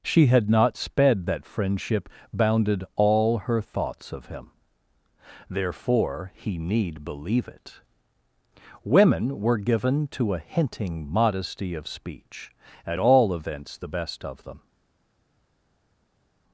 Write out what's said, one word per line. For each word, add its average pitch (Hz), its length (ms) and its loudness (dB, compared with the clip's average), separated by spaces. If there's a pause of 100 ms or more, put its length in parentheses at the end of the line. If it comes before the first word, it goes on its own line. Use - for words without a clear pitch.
She 156 240 4
had 117 220 4
not 113 280 4
sped 123 480 2
that 82 200 -4
friendship 98 640 -2 (240)
bounded 107 500 2 (120)
all 110 440 2
her 117 220 -2
thoughts - 500 -6
of 67 160 -12
him. 69 240 -14 (1000)
Therefore 92 840 -2
he 98 220 -6
need 82 480 -4
believe 78 420 -4
it. - 340 -20 (1000)
Women 127 580 4
were 117 160 2
given 123 500 0
to 107 260 -2
a 85 60 -4
hinting 87 680 -4
modesty 95 680 -2
of 78 120 -10
speech, - 640 -14 (340)
at 85 140 -4
all 113 360 6
events 76 440 -8
the 82 100 -10
best 85 360 -8
of 69 200 -10
them. - 180 -16 (1900)